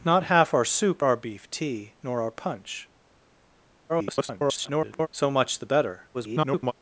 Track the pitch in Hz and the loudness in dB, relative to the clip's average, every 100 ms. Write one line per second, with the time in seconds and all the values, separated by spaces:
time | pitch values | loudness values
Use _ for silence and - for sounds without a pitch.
0 | 170 180 160 175 160 139 117 - 202 165 | 4 2 6 6 6 4 2 2 0 2
1 | 139 117 113 104 - - 151 113 101 _ | 2 2 -2 -12 -14 -6 -4 -6 -10 _
2 | 135 123 113 - 185 110 - - - _ | -6 -4 -4 -4 -8 -8 -12 -14 -16 _
3 | _ _ _ _ _ _ _ _ - 165 | _ _ _ _ _ _ _ _ -2 -2
4 | 151 - - 101 143 - - 147 156 - | 0 -4 -4 -2 -2 -2 -2 -2 -4 -4
5 | 160 - 139 135 123 - 113 139 120 90 | -6 0 0 2 0 -4 0 0 0 -6
6 | - 123 107 120 139 139 123 - | -10 -10 -4 -2 0 0 -2 -4